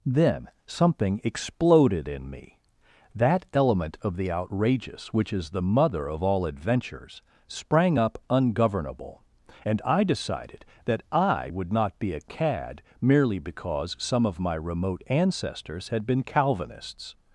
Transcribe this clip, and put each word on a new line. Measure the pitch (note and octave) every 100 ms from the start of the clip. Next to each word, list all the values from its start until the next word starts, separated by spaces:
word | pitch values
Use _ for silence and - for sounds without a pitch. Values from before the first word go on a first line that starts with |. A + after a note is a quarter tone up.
Then | C#3 C3 D#3+ G2 - _
something | - - F3 - G2 G2+
exploded | A#2 - - _ E3+ D#3+ C3+ F2+ C#2+
in | C#2+ C2+
me; | C#2 - _ _ _ _ _ _
that | G#2 A#2+ F3+ -
element | C#3 C3+ G2 D#2 -
of | G#2+
the | F2+ F#2
outrageous | E2+ F2+ G2 A2 C3 - - -
which | A2 G#2+
is | G2+ E2
the | G2+
mother | F2+ A#2 D#3 D#2+ C#2
of | D#2
all | F#2+ G2
adventures | E2+ C#2 E2 B2 - - - - _ _ _
sprang | - - D#3 F3+ C#3
up | A2 - _
ungovernable, | B2+ B2+ G#2+ A2+ G2 C#2 C2 B1+ - _ _ - - G#2
and | G#2+
I | - E3
decided | G3 C#3+ - D2+ - - - - -
that | A2+ -
I | D#3+ F#3+ F#2 C2
would | F2 F2+
not | A2 G#2 _
be | G#2
a | D#2
cad | - - D#3 G#2 B1 - _ _
merely | B2 C#3+ C3 G2
because | D#2 - F2 D2 E2+ -
some | - B2 A2+
of | E2+
my | F2+ D#2+
remote | E2 E2+ F#2+ F2+ -
ancestors | C#3 F#3+ - F2 - - E2 -
had | A2+ A2
been | C3
Calvinists. | - D3+ C#3 G2+ - - - - - - _